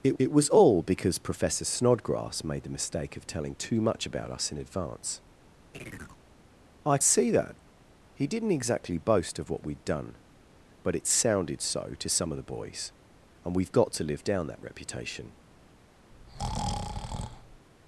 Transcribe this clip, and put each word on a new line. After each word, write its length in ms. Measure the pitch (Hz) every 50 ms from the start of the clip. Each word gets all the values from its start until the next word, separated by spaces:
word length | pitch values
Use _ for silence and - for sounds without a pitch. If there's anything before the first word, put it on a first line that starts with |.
| -
It 140 | 135 - -
it 140 | 131 117
was 160 | 143 147 147 -
all 340 | - 214 202 143 104 85
because 360 | 78 - 92 - - 95 82 -
Professor 480 | - - 87 - 92 80 - - -
Snodgrass 760 | - - - 123 123 123 110 - - 67 57 55 58 - -
made 220 | - 80 71 71 -
the 60 | 69
mistake 480 | 67 69 - - - 82 71 69 - -
of 80 | -
telling 280 | - - 82 73 71 69
too 280 | - - - 120 110
much 240 | 110 113 - - -
about 260 | 71 71 64 57 60
us 180 | 64 - - -
in 60 | -
advance. 640 | 73 65 - - 95 85 65 55 - - - - - - - - - - - - - - - - - - - - - - - - - - - - - - - - - - - - - -
I 140 | 156 139 139
see 320 | - - - 220 240 233
that. 240 | 190 104 - - - - - - - - - - - - - - -
He 120 | - 139
didn't 260 | 143 208 233 226 220
exactly 440 | 180 139 117 113 110 - - - 90
boast 420 | 80 - 113 110 95 80 - - -
of 120 | 78 -
what 160 | 73 - -
we'd 180 | 76 71 69 -
done, 320 | - 82 73 60 57 57 - - - - - - - - - - - - -
but 120 | - 95 82
it 120 | 80 -
sounded 540 | - - - - 120 104 98 87 71 69 -
so 340 | - - - - - 55 67 -
to 100 | - 80
some 220 | - - 90 82
of 80 | 73 67
the 140 | 62 -
boys, 400 | 65 57 52 - - - - - - - - - - - - - - - -
and 100 | 87 90
we've 180 | 92 92 -
got 200 | - 101 - -
to 120 | - - 85
live 200 | 76 76 - -
down 220 | 110 101 92 82
that 160 | 65 55 -
reputation. 760 | - - - - - - - 64 58 - - - 58 - - - - - - - - - - - - - - - - - - - - - - - - - - - - - 50 50 50 50 - - - - - 50 - - - - - - - - - - - - -